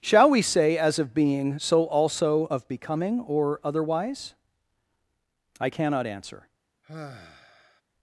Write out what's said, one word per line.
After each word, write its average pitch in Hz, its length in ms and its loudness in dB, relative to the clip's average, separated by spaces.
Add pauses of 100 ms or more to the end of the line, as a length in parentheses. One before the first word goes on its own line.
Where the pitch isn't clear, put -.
Shall 226 280 6
we 262 120 4
say 165 360 2
as 156 200 2
of 139 160 -2
being 139 460 0
so 165 260 2
also 156 640 0
of 135 180 -6
becoming, 170 520 -6
or 147 440 -2
otherwise? 160 720 -6 (1200)
I 131 100 -2
cannot 143 380 -4
answer. - 420 -12 (1600)